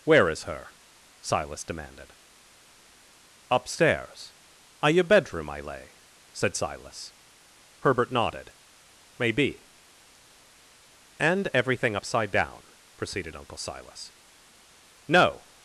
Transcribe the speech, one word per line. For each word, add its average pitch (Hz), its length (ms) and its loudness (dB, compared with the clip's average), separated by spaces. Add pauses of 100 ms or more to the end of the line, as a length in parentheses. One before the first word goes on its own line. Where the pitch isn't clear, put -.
"Where 131 260 8
is 78 140 -4
her?" 69 300 -10 (460)
Silas 78 440 -4
demanded. 69 500 -12 (1400)
"Upstairs." 123 840 0 (480)
"I' 151 80 4
your 180 140 4
bedroom, 139 460 2
I 73 100 -10
lay," 69 360 -14 (360)
said - 240 -2
Silas. 71 560 -10 (680)
Herbert 123 320 2
nodded. 104 400 -2 (680)
"May 120 140 0
be." 120 320 -2 (1500)
"And 180 340 2
everything 123 440 0
upside 104 360 -2
down!" 73 340 -2 (320)
proceeded 80 380 -8
Uncle 73 240 -16
Silas. - 540 -14 (960)
"No!" 143 380 4 (180)